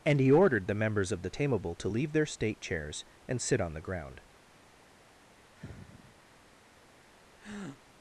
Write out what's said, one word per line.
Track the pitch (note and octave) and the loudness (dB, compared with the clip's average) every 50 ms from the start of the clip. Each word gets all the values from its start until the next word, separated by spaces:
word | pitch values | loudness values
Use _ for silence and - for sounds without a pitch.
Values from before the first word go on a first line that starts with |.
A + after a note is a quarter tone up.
| _ | _
And | D#3+ D3 C#3 | 2 4 6
he | C3 C3 | 8 8
ordered | C3+ D#3+ G3 F#3 C3 G#2 F#2 | 8 8 8 6 4 2 0
the | F#2+ G2+ | 0 -2
members | G#2 A2 A2 G#2+ G#2 F#2+ F2+ | 0 0 0 2 0 0 0
of | G#2+ E2+ | -2 -4
the | F2+ F#2 | -6 -8
Tameable | - - C#3+ C#3+ B2 F#2+ E2+ F2 E2+ | -4 -2 -2 0 0 -2 -2 -6 -8
to | - - F#2+ | -4 -4 -2
leave | G#2 A2+ D3+ D3+ | -2 -2 -2 0
their | D3+ D#3 D3+ | 0 0 0
state | - - - - G#2+ - - | 0 -2 -4 -4 -4 -4 -6
chairs | - - F#2 D#2+ D2+ D2 D2+ - - - - - - | -6 -6 -6 -6 -6 -8 -10 -12 -14 -16 -20 -20 -8
and | - B2+ A#2+ | -6 -6 -4
sit | - - C#3+ A#2 | 0 0 0 0
on | F#2 E2+ D2+ | 0 -4 -6
the | D#2+ | -8
ground. | D#2 - F#2 F2 D2+ C2+ C2 - - - - - - - - - - - - - - - - - - - - - - - - - - - - - - - - - - - - - - - - - - - - - - - - - - - - - - - - - - - - - - - - - - G#3 G#3 G#3 G3 D3 C#3 - - - - - | -8 -8 -8 -8 -10 -12 -16 -18 -20 -20 -20 -20 -20 -20 -20 -20 -20 -20 -20 -20 -20 -20 -20 -20 -20 -20 -20 -20 -20 -20 -20 -20 -20 -20 -20 -18 -18 -16 -16 -18 -18 -20 -20 -20 -20 -20 -20 -20 -20 -20 -20 -20 -20 -20 -20 -20 -20 -20 -20 -20 -20 -20 -20 -20 -20 -20 -20 -20 -20 -20 -20 -20 -16 -14 -12 -10 -10 -12 -12 -16 -20 -20 -20 -20